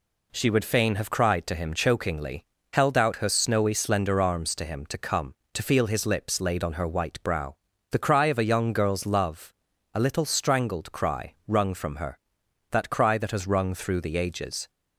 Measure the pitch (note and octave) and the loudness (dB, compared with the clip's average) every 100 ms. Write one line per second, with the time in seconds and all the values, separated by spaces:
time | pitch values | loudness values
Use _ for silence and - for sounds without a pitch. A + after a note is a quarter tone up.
0 | _ _ _ - A#2+ G#2+ - B2+ A2+ G2+ | _ _ _ -2 2 2 2 2 2 0
1 | A2 - A2+ F2+ - E2+ E2 D#2+ C3 A#2 | -2 2 4 2 -2 -4 -4 0 2 2
2 | - D#2 C#2 C2+ _ _ _ - C#3 C3 | 0 -4 -8 -10 _ _ _ 2 2 4
3 | A2+ - G#2 - - A2 G#2+ G#2+ - G2+ | 2 0 -2 0 2 2 2 0 0 0
4 | G2 G2 F#2 F2 D#2 - D#2+ D2 D2 - | 2 2 2 0 -4 -6 -6 -8 -8 -10
5 | - F#2 C#2 - _ - - C3+ A2 G#2+ | -2 -2 -4 -14 _ -10 2 2 2 0
6 | A2 F#2+ - - F2+ F2+ E2+ D#2+ E2+ F2 | 0 -2 -2 -4 -2 -2 -2 -2 -2 -2
7 | D#2+ - - E2 C#2 - _ _ _ - | -4 -6 -4 -4 -4 -12 _ _ _ -2
8 | - C#3+ D#3 A#2+ A2 A2+ A#2 G#2+ G2+ G2 | 2 4 4 2 2 2 2 2 0 0
9 | G#2 G2+ F2+ D#2 - _ _ _ _ G#2 | 0 0 0 -6 -20 _ _ _ _ -2
10 | C3 E3+ D3+ - - C3 A#2+ F2+ - - | 0 0 -2 -2 2 2 0 -4 -8 -4
11 | F2 C2+ - _ - G#2+ G2 F2+ D#2+ D2 | -2 -2 -8 _ 0 2 2 -2 -6 -6
12 | D2 - _ _ _ _ _ A2+ - - | -8 -10 _ _ _ _ _ -2 -2 2
13 | A2+ A2 G#2+ G#2 F#2+ G2 F#2 F#2 - F#2 | 2 2 -2 -4 2 2 2 -4 -2 -2
14 | E2 E2+ F2+ - - - - _ _ | 0 -2 -2 -4 -8 -8 -12 _ _